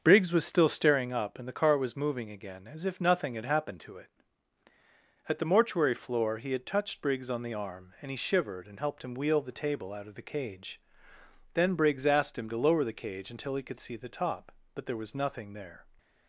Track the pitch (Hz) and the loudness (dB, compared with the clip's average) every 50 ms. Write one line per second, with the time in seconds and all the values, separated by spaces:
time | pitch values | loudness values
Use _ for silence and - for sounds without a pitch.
0 | _ 160 185 214 185 170 170 170 - - - 180 165 151 - - - 156 143 135 | _ 10 8 8 8 4 2 2 2 4 4 6 6 6 4 4 4 4 4 4
1 | 123 123 127 120 107 104 _ - 123 127 - - 160 156 147 139 135 120 117 139 | 0 -2 -2 -2 -2 -4 _ -8 -10 -10 -4 2 4 4 4 4 2 -2 -2 -2
2 | 143 151 135 127 113 107 104 98 95 98 92 95 95 107 147 156 170 190 175 - | -2 -2 -2 -4 -6 -8 -10 -12 -12 -12 -12 -12 -14 -14 -12 -6 -6 -6 -4 0
3 | 175 175 180 175 - 135 120 113 107 127 147 156 - - 98 85 - - 98 90 | 2 2 4 4 2 -6 -6 -6 -2 0 0 0 0 -4 -10 -10 -12 -14 -14 -16
4 | - _ _ _ _ _ _ _ _ _ _ _ _ - _ _ _ _ _ _ | -16 _ _ _ _ _ _ _ _ _ _ _ _ -20 _ _ _ _ _ _
5 | _ _ _ _ _ - 147 - 165 160 180 220 226 - - 175 151 135 120 - | _ _ _ _ _ -6 -4 -2 0 4 4 4 4 4 2 2 2 2 2 -2
6 | - - 123 117 113 107 110 113 120 139 131 127 127 - - 202 202 - - _ | -4 -4 0 0 0 0 -2 -4 -4 -4 -4 -4 -4 -2 -2 -2 -2 -2 -10 _
7 | - 143 135 131 127 123 123 120 120 120 113 104 101 95 90 92 92 90 - - | -2 -2 -2 -2 -4 -6 -6 -4 -4 -6 -6 -6 -6 -6 -8 -12 -16 -20 -18 -14
8 | - 135 135 127 - - 196 185 147 110 92 92 90 101 101 - 143 147 - - | -10 -10 -6 -6 -2 2 2 0 0 0 -8 -10 -10 -12 -8 -4 -4 -4 -4 -6
9 | - 127 123 127 143 151 156 151 135 127 123 - - 147 147 120 101 92 101 104 | -10 -8 -6 -2 0 2 2 2 2 -2 -8 -4 -2 -2 -2 -4 -6 -8 -8 -10
10 | 101 107 101 - - - - 147 135 110 95 92 92 - - _ _ _ _ _ | -10 -12 -14 -16 -14 -8 -6 -6 -6 -6 -8 -10 -12 -14 -14 _ _ _ _ _
11 | - - - - - - - - - - _ 165 175 190 185 156 156 151 143 131 | -20 -20 -20 -20 -20 -20 -20 -20 -20 -4 _ 2 2 4 4 4 4 4 4 4
12 | 131 147 143 147 139 - - 120 113 110 117 113 131 151 170 160 135 113 107 - | 4 4 4 4 4 2 -4 -6 -6 -4 -2 2 4 4 4 4 2 -2 -2 -6
13 | - 107 95 95 95 - 120 113 - 143 135 139 131 - 127 - - - 120 107 | -8 -6 -6 -8 -10 -10 -12 -8 -6 -4 -6 -6 -6 -8 -10 -10 -8 -10 -8 -10
14 | - 120 - - 185 165 110 90 - - - - _ _ _ 139 131 - 123 110 | -10 -12 -6 -4 -2 -2 -2 -4 -10 -20 -20 -20 _ _ _ -8 -6 -4 -4 -4
15 | 110 - - 135 139 139 - 127 107 101 101 104 98 87 85 - - - - _ | -6 -6 -4 -2 -2 -2 -4 -6 -12 -10 -12 -12 -12 -14 -16 -18 -20 -20 -20 _
16 | _ _ _ _ _ | _ _ _ _ _